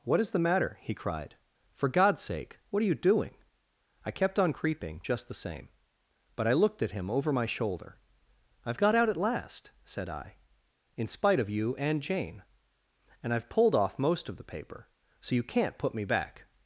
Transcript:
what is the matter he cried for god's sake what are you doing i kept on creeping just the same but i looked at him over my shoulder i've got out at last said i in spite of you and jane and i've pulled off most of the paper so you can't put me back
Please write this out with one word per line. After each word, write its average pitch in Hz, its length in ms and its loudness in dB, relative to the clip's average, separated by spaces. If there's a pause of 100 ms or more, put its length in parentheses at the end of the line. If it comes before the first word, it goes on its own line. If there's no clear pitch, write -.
what 143 160 2
is 220 120 0
the 170 160 2
matter 170 340 0
he 107 140 -4
cried 80 400 -6 (360)
for - 160 -2
god's 185 360 2
sake - 360 -6 (120)
what 208 100 0
are 226 60 2
you 170 80 4
doing 180 400 2 (680)
i - 60 -6
kept 190 300 0
on 180 120 4
creeping 87 520 -4
just - 260 -4
the - 80 -10
same - 360 -8 (640)
but 110 120 0
i 117 60 4
looked 196 300 4
at 107 80 0
him 95 180 -4
over 139 240 0
my 120 140 0
shoulder 101 520 -4 (640)
i've 120 140 -4
got 208 180 4
out 233 140 4
at 180 80 -2
last 190 540 -4 (140)
said 92 220 -6
i 78 280 -10 (600)
in 113 100 -2
spite 196 320 2
of 104 100 0
you 107 280 -2
and 147 260 -2
jane 127 400 -6 (800)
and 117 100 -2
i've 117 160 -4
pulled 226 240 4
off 101 240 2
most 151 320 0
of 92 80 -10
the - 60 -16
paper - 480 -12 (280)
so - 160 -2
you 120 80 2
can't - 360 -2
put - 160 -2
me 107 100 -2
back 95 400 -2 (200)